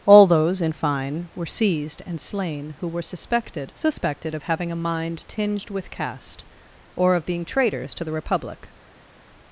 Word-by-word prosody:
All 205 0 +13
those, 175 +1 +3
in 160 -1 +1
fine, 150 +1 -2
were 170 - -5
seized 160 -6 +2
and 170 -3 -6
slain 155 -7 -3
who 175 - -3
were 170 +1 -4
suspected 175 - -2
suspected 160 - 0
of 155 -2 -6
having 170 +1 -1
a 170 0 -4
mind 165 0 -3
tinged 210 0 -3
with 195 -2 -6
caste, - - -6 0.5
or 180 0 +4
of 170 -1 -3
being 175 -1 -3
traitors 245 +2 0
to - - -4
the 160 - -6
Republic. 155 -1 -4
170 Hz, 165 wpm, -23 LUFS, 155-190 Hz, 0.5 s, All